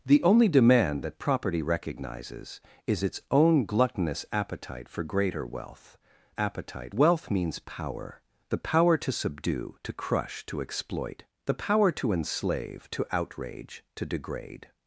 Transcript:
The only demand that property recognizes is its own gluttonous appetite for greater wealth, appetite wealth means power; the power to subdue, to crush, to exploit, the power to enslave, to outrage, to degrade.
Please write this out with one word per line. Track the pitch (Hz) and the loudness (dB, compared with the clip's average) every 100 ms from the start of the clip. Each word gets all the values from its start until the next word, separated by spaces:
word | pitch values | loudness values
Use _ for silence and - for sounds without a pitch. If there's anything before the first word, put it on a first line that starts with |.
The | - 143 | 6 6
only | 175 233 220 | 8 6 8
demand | 139 117 127 85 73 | 8 8 8 4 0
that | 78 - | -4 -4
property | - 131 101 85 | -2 0 0 0
recognizes | 76 85 - 65 65 58 60 57 53 - _ - - | 0 -2 -2 -8 -8 -8 -10 -12 -14 -18 _ -10 -2
is | 95 | 0
its | 92 - _ | 0 -4 _
own | 139 160 160 | 4 6 4
gluttonous | 101 104 123 - 82 71 - | 2 2 2 2 -2 -2 -4
appetite | 107 104 87 - 64 62 | -4 -4 -8 -10 -12 -8
for | - | -8
greater | 80 98 98 82 | -2 0 0 -2
wealth, | 60 60 53 - - _ _ _ _ - | -6 -8 -10 -16 -20 _ _ _ _ -4
appetite | 104 - - 67 62 | -4 -4 -10 -12 -8
wealth | 104 156 170 - | 2 2 2 0
means | 98 85 - | 0 0 -4
power; | - - 73 57 50 - _ _ _ | -12 -8 -6 -6 -10 -16 _ _ _
the | 113 | -6
power | - 160 175 160 | 0 2 4 2
to | - | 0
subdue, | - 92 73 90 67 53 - | -4 -4 -4 -4 -2 -6 -10
to | - | -12
crush, | - - 104 - - - | -10 -2 -2 -2 -12 -8
to | 78 | -8
exploit, | 67 - - 80 60 - - _ | -6 -8 -6 -6 -6 -10 -20 _
the | - | -4
power | - - 214 196 - | -4 0 2 2 2
to | 123 | 0
enslave, | 87 78 - 95 71 53 50 - | 0 -2 -4 -2 -2 -4 -12 -10
to | - - | -6 -2
outrage, | 90 85 - 64 53 58 - _ - | -2 -2 -6 -10 -10 -14 -18 _ -8
to | |
degrade. | 78 80 69 65 50 - - _ | -4 -4 -6 -8 -10 -16 -18 _